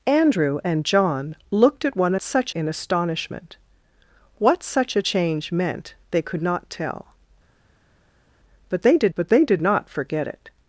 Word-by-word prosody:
Andrew 265 - +3
and 165 -4 -1
John 155 -5 +1 0.2
looked 255 +8 +4
at 280 - -1
one 185 0 +2
such 255 +2 -1
in 160 -2 -4
astonishment. 170 +1 -4 0.8
What 350 - +3
such 255 -4 -1
a 205 - +3
change 170 -5 -1
meant 175 0 -4 0.2
they 170 -2 +1
could 170 0 -7
not 175 0 -3
tell, - - -8 1.6
but 180 -1 -3
they 255 +8 +6
did 205 - +1
but 175 -1 -3
they 250 +8 +6
did 195 - +1
not 200 +4 +1
forget 150 +1 -4
it. - - -12
180 Hz, 150 wpm, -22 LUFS, 160-235 Hz, 1.6 s, they